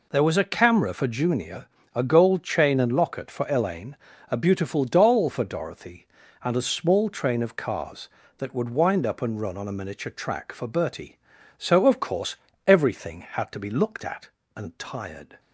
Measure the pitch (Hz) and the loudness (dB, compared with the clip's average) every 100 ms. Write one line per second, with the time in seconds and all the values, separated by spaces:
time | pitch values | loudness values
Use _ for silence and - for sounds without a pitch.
0 | _ 143 151 165 - - 233 226 98 90 | _ 2 4 2 0 2 4 4 0 -2
1 | 135 113 170 139 82 107 - _ _ 120 | -4 0 0 0 -4 -12 -14 _ _ -4
2 | 127 160 185 185 - - 147 135 123 131 | 4 6 6 2 -2 2 4 4 2 2
3 | 170 - - - 143 135 101 85 110 147 | 0 -4 -12 -6 -2 0 -2 -6 -12 -18
4 | - - - 123 165 185 147 151 131 175 | -20 -20 -8 -2 2 2 0 -2 2 4
5 | 220 247 156 - 98 87 80 - 90 87 | 6 4 0 -2 -4 -6 -10 -12 -16 -18
6 | _ _ - _ 127 120 - - 165 196 | _ _ -20 _ -4 -2 -2 -2 2 2
7 | 214 - 135 120 117 - - 95 71 - | 0 -2 -2 -2 -4 -6 -6 -6 -8 -14
8 | - _ _ _ 131 127 120 123 175 196 | -20 _ _ _ -8 -6 -4 0 2 2
9 | 117 - 120 107 107 92 101 98 95 101 | -2 -2 -4 -4 -6 -6 -8 -8 -8 -10
10 | - - - 87 - - 123 160 160 - | -12 -10 -8 -8 -10 -12 -6 -2 -4 -6
11 | 73 _ _ _ - _ - 175 254 - | -16 _ _ _ -20 _ 2 6 6 2
12 | - 92 - - _ _ - 190 139 - | -4 -4 -6 -10 _ _ 6 6 6 0
13 | - 85 - - 110 110 101 117 214 - | -12 -14 -8 -6 -6 -6 -4 -2 -2 -4
14 | 95 - - _ _ - 98 _ - 127 | -10 -10 -16 _ _ -12 -12 _ -12 -10
15 | 98 76 73 - _ | -10 -14 -18 -20 _